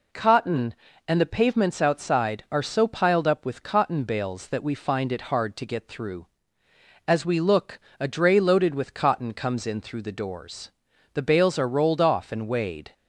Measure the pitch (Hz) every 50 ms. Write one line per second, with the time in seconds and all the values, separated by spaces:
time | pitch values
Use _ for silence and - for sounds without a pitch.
0 | _ _ _ - - 220 226 233 - 180 175 131 120 117 - _ _ - _ _
1 | _ - 165 170 165 - - - 226 254 233 233 202 180 - - 160 147 143 -
2 | - - 151 127 117 110 110 107 - _ - 147 139 - - 220 226 226 - -
3 | 190 180 175 170 151 156 151 _ _ 131 - - _ - - 208 208 - 170 151
4 | 123 107 113 104 101 95 92 92 - - - 123 143 147 143 - - - 135 131
5 | 135 123 123 113 - - 139 123 113 107 107 - 127 110 120 113 _ - - -
6 | 117 101 92 87 85 _ _ _ _ _ _ _ _ _ _ _ _ _ _ _
7 | _ - 165 160 139 170 175 160 165 190 202 180 - - - - _ _ _ _
8 | 143 139 - 151 170 180 190 208 196 180 185 190 180 170 143 139 135 - _ -
9 | - 143 131 - 123 117 107 - - 127 123 117 - 113 107 107 - - - 117
10 | 104 107 98 113 104 95 92 87 - - - - - - _ _ _ _ _ _
11 | _ _ _ 147 135 151 156 165 180 185 - 156 135 123 123 143 151 160 160 151
12 | 165 165 127 90 - - 113 110 110 107 123 120 110 95 82 76 73 - _ _
13 | _